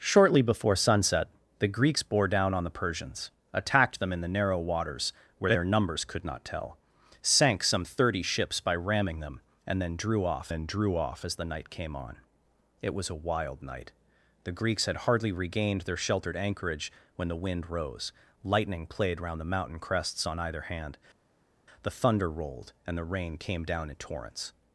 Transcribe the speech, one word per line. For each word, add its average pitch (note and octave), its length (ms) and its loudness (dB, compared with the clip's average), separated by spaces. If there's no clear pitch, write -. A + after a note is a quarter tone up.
Shortly F3 380 8
before A2 340 4
sunset G2 520 4
the G#2+ 80 4
Greeks A#2+ 340 2
bore G#2 260 4
down F#2+ 280 4
on F2+ 80 0
the E2+ 80 -4
Persians, - 580 -6
attacked B2 460 4
them F#2 120 0
in F2 100 -2
the E2+ 60 -2
narrow G2 300 2
waters E2 560 -2
where F#2+ 140 2
their F2 120 4
numbers F#2 420 2
could - 200 -8
not C#2 180 -8
tell, - 360 -8
sank A#2+ 420 4
some F2+ 220 2
thirty G#2+ 380 2
ships - 360 -2
by F2+ 140 0
ramming F2 460 0
them, C#2+ 220 -10
and F#2+ 120 0
then F2 160 -2
drew G#2 300 0
off D#2+ 260 -2
then D#2+ 160 -4
drew G2 320 0
off C#2 280 -2
as F2 120 -6
the E2+ 100 -6
night D#2+ 240 -8
came D#2 260 -8
on. C2 220 -12
It F#2 140 -2
was F#2+ 160 -4
a D#2 100 -8
wild D#2+ 400 -4
night. C2 300 -12
The F2+ 60 -4
Greeks A2 340 0
had F2+ 200 -2
hardly A2+ 260 4
regained F#2+ 500 0
their F2+ 140 -4
sheltered F2 400 -2
anchorage F#2 560 -4
when F2 100 -2
the E2+ 80 -2
wind F2 340 -4
rose, D#2 420 -6
lightning G2 440 0
played F2+ 340 -2
round E2 180 -6
the E2+ 160 -4
mountain E2 220 -4
crests - 480 -4
on E2 140 -4
either D#2+ 220 -6
hand, D#2+ 360 -8
the - 80 -4
thunder G#2 400 2
rolled D2+ 420 -10
and F2 100 -4
the E2+ 80 -4
rain E2+ 320 -6
came E2 300 -6
down E2 240 -4
in C#2+ 80 -12
torrents. - 560 -10